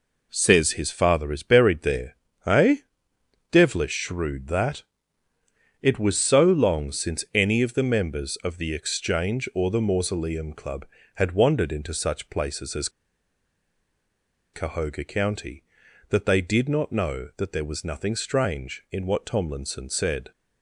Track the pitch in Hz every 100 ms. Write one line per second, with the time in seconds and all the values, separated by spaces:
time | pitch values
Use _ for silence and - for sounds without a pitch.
0 | _ _ _ - - 90 78 - 78 -
1 | 87 85 73 73 - 123 117 82 78 65
2 | 64 _ _ _ - 107 226 285 _ _
3 | _ _ _ _ _ 165 170 87 73 -
4 | - 87 78 69 67 87 123 143 _ _
5 | _ _ _ _ _ _ _ _ 135 -
6 | 104 95 - 135 175 175 107 78 71 -
7 | - 80 - 107 98 113 123 - 131 113
8 | 87 71 69 - 90 87 80 76 - -
9 | - 85 92 123 - 92 92 113 107 92
10 | 90 90 82 80 78 78 71 67 - _
11 | _ - 92 90 127 147 80 76 76 85
12 | 82 78 - 90 71 - 67 76 69 _
13 | _ _ _ _ _ _ _ _ _ _
14 | _ _ _ _ _ - 80 87 78 73
15 | 71 101 101 104 67 69 _ _ - -
16 | _ 104 - 95 87 110 131 147 - 110
17 | 85 65 71 - 98 82 76 78 82 73
18 | 101 113 - 135 120 73 64 - _ 95
19 | 92 101 - 113 82 69 69 - 67 -
20 | 92 69 64 _ _ _